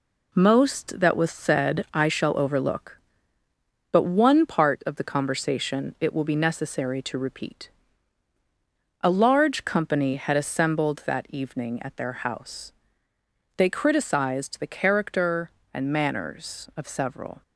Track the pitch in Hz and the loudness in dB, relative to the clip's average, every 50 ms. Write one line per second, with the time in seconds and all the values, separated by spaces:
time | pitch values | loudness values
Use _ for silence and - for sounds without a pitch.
0 | _ _ _ _ _ _ _ 180 180 208 226 240 277 269 - - - - - - | _ _ _ _ _ _ _ 4 6 8 8 6 4 4 0 -8 -10 -12 -4 2
1 | 180 165 - - 165 165 - - - - 151 147 139 143 151 170 - _ - 156 | 2 2 4 2 0 -2 -2 -4 0 2 2 2 2 0 -2 -4 -6 _ 0 0
2 | 151 156 - - 165 151 - - 143 135 143 135 135 143 - - _ - - _ | 0 0 2 0 0 0 0 0 -2 0 0 -2 -2 -2 -4 -6 _ -16 -20 _
3 | _ _ _ _ _ _ _ _ _ _ _ _ _ _ _ _ _ _ - 175 | _ _ _ _ _ _ _ _ _ _ _ _ _ _ _ _ _ _ 2 2
4 | - 175 175 196 226 262 285 311 330 - - - 156 147 135 - - 160 147 - | 2 4 2 4 6 6 6 6 4 2 2 2 4 4 2 0 -4 -8 -6 -6
5 | 139 - - 139 135 139 135 - - 151 139 120 - - 135 135 139 156 - _ | -8 -4 -2 -2 -2 -2 -4 -4 -2 -4 -4 -2 -4 -4 -4 -6 -6 -8 -6 _
6 | 160 156 - 156 151 156 151 151 160 165 160 - 156 - - - 135 127 131 135 | -4 -2 -2 -2 -2 0 0 2 0 0 0 -2 -6 -6 -4 -4 -4 -2 -4 -6
7 | 131 - - 127 131 131 _ - - - - _ - - _ _ _ _ _ _ | -6 -6 -6 -4 -4 -6 _ -8 -12 -12 -12 _ -20 -20 _ _ _ _ _ _
8 | _ _ _ _ _ _ _ _ _ _ _ _ _ _ _ _ _ _ _ _ | _ _ _ _ _ _ _ _ _ _ _ _ _ _ _ _ _ _ _ _
9 | - 180 180 190 220 247 269 285 302 311 262 - - - - 170 160 - 151 143 | 2 2 4 6 6 6 6 6 4 2 0 -4 -8 -2 0 0 0 2 0 0
10 | 143 135 131 139 - - 143 143 147 - - - 165 160 156 156 156 151 147 - | 2 0 -2 -2 -2 0 0 0 0 -2 0 0 2 2 2 0 0 -2 -2 -4
11 | - - 135 131 - - - 143 135 - - 127 120 117 120 120 - 135 _ - | -4 -4 -4 -4 -6 -8 -8 -8 -8 -6 -6 -8 -6 -6 -6 -8 -8 -12 _ -8
12 | 123 123 127 - - 131 110 - 127 - - - - - _ _ _ _ _ _ | -8 -8 -8 -6 -6 -6 -8 -8 -12 -16 -16 -16 -16 -18 _ _ _ _ _ _
13 | _ _ _ _ _ _ _ _ _ _ _ - 185 185 - - - 294 302 311 | _ _ _ _ _ _ _ _ _ _ _ 0 0 0 0 0 0 2 2 2
14 | - - - 147 135 131 131 135 139 - - - 151 - - - - 185 202 208 | 0 0 -2 0 0 -2 -2 -4 -6 -8 -10 -12 -12 -12 -6 -2 0 2 2 2
15 | 208 - - 190 180 175 170 170 170 - _ _ _ _ - 139 135 139 147 151 | -2 -2 -2 -2 0 0 -2 -4 -6 -8 _ _ _ _ -8 -6 -4 -2 0 0
16 | 147 143 131 104 85 76 - - - - - - - - _ - 147 - - - | 0 0 -2 -4 -6 -8 -10 -12 -14 -14 -14 -14 -16 -14 _ -12 -12 -8 -6 -4
17 | 135 127 - - - - - - _ _ _ | -4 -4 -6 -10 -14 -14 -14 -16 _ _ _